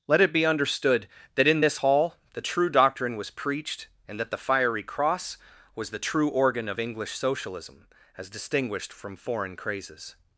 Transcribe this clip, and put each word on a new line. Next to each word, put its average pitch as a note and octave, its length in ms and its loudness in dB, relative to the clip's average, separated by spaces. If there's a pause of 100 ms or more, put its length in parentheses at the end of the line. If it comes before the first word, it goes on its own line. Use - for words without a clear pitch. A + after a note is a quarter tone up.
Let D#3+ 140 6
it F3 120 6
be D#3+ 120 4
understood C#3 640 2 (280)
that C3+ 120 4
in D#3 140 4
this D3+ 200 4
hall C#3+ 400 4 (180)
the D3+ 80 -8
true F3 280 0
doctrine C3 460 4
was G#2 140 -6
preached, - 580 -6 (200)
and G#2 120 -10
that A2+ 100 -4
the G2+ 80 -4
'Fiery B2 460 0
Cross' D#3 540 -4 (360)
was A2 160 -8
the G#2+ 80 -8
true D3+ 300 0
organ B2+ 400 0
of G2+ 120 -6
English A2+ 340 -6
Socialism F#2 760 -6 (280)
as F#2+ 140 -12
distinguished G#2 600 -4
from G2 240 -14
foreign G2 400 -6
crazes. G2 600 -10 (220)